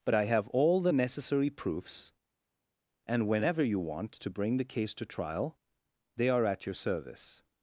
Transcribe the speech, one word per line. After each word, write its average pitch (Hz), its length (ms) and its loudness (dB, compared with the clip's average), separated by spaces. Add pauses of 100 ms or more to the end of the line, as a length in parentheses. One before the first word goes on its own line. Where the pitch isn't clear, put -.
But 117 120 4
I 107 120 4
have 107 240 2
all 160 300 4
the 175 140 2
necessary 139 580 2
proofs, - 640 -4 (920)
and 117 200 0
whenever 123 360 2
you 104 160 2
want 85 340 -4
to - 160 -10
bring 104 300 -2
the 127 140 -2
case 107 240 -2
to 117 100 -8
trial 90 520 -4 (600)
they 120 120 2
are 123 160 4
at 98 200 -2
your 98 100 -4
service." - 680 -6 (200)